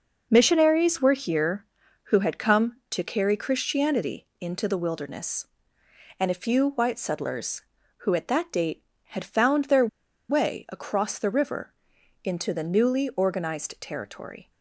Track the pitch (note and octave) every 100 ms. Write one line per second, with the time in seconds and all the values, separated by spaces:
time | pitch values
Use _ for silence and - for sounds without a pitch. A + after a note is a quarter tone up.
0 | _ _ _ A3 A#3+ D#4+ D#4 D#4 E4+ -
1 | C4 C4+ - D#3+ D#3 G3+ _ _ _ _
2 | - G3 G3 - A3 G#3+ A#3 - _ -
3 | F3 G#3+ G3 G#3 - C4 - C#4 D4 C#4
4 | D3 - _ _ F3 F#3 G3+ F#3 E3+ D#3+
5 | C#3+ - - - - _ _ _ _ _
6 | - - F#3 F3+ A#3 B3 C#4 C#4 A#3+ -
7 | - D3 C3 B2+ - - _ _ _ _
8 | - E3+ - C#4 E4+ F3+ E3 - _ _
9 | _ G3 - - B3 D4 C#4 C4+ A3+ _
10 | _ _ - D4 F#3 - - - - G3
11 | G#3 - G#3 A3 G3 - - _ _ _
12 | _ _ - F3 - E3 D#3+ F#3+ B3 C4
13 | C4+ - F#3+ F3+ D#3+ D#3 - - - C#3+
14 | G#2 - - - - _